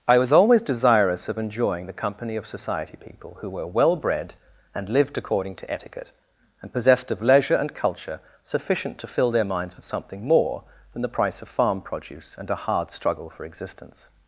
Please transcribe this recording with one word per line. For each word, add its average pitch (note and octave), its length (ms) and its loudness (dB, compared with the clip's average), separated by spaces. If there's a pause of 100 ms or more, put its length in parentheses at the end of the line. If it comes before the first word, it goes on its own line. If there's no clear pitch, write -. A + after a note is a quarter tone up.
I B2 100 8
was B2+ 160 2
always A3 300 6
desirous A2+ 640 4
of G#2+ 100 -4
enjoying G#2+ 500 -2
the - 140 -10
company A2 360 -4
of G#2+ 100 -6
society E2+ 500 -6
people - 440 -18
who G2+ 80 -8
were F2+ 180 -6
well C3 300 4
bred F2 380 -2 (380)
and G2 160 -6
lived C3 280 2
according F#2+ 400 -2
to - 140 -12
etiquette, - 420 -10 (480)
and G2+ 100 -12
possessed B2 400 4
of F#2+ 100 -2
leisure C3+ 360 4
and A2 180 -2
culture E2+ 460 -4 (240)
sufficient - 540 -4
to - 80 -10
fill B2 240 0
their A2+ 140 2
minds F2+ 300 -4
with - 100 -18
something G2+ 400 -8
more A2+ 380 2 (300)
than B2 80 -6
the A#2+ 140 -6
price G2 260 0
of - 80 -16
farm G#2 320 0
produce - 580 -12
and F#2+ 100 -10
a G2+ 60 0
hard F2+ 360 -2
struggle D#2+ 380 -4
for - 160 -14
existence. - 640 -14 (180)